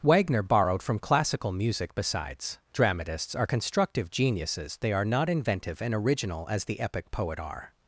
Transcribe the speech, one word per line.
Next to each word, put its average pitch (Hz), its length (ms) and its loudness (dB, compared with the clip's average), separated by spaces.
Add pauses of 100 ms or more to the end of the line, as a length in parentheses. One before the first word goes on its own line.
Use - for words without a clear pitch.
Wagner 156 380 6
borrowed 95 400 4
from 113 160 0
classical 139 540 0
music 95 420 -2
besides. 76 640 -6 (160)
Dramatists 85 640 0
are 123 100 0
constructive 117 680 -2
geniuses, 90 680 -2
they 110 160 -2
are 98 120 2
not 127 240 0
inventive 120 540 -2
and 117 100 -2
original 104 560 0
as 104 160 -2
the 104 140 -6
epic - 320 -6
poet 82 300 -4
are. 69 320 -10 (160)